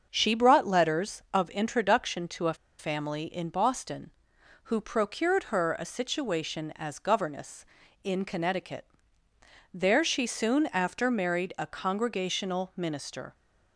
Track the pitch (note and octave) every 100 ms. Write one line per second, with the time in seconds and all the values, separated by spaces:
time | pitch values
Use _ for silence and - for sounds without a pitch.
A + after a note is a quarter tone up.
0 | _ - G#3+ A3+ A#3+ D4 G3+ F#3 D#3+ D#3
1 | G3+ - - G3 E3+ G3+ A3 B3 F#3+ A#3+
2 | - - F3 - E3 D#3 _ - D#3+ D3
3 | D3 D3+ D#3+ F3 E3+ F3+ A#3 C4 - C#3+
4 | - _ _ _ - - - A3 - A#3
5 | G#3 - E4+ F#4+ - G3+ E3 - E3 -
6 | B3+ - B3 E3 D#3 - D#3 - D#3 -
7 | - G#3+ E3 C#3+ - - - - - _
8 | G3+ F#3+ F#3+ F#3 E3+ F#3 - C#3 _ _
9 | _ _ _ _ - - _ F3+ F#3 A#3+
10 | D#4+ - A#3+ - A3 C4+ D#4 F#3 F3+ -
11 | B3 A#3 F3+ F3 F3+ - D#3 - F#3 G3+
12 | A#3+ G3 F#3 - F#3+ F3+ F#3 - E3+ D3
13 | - C3 C#3+ _ _ _ _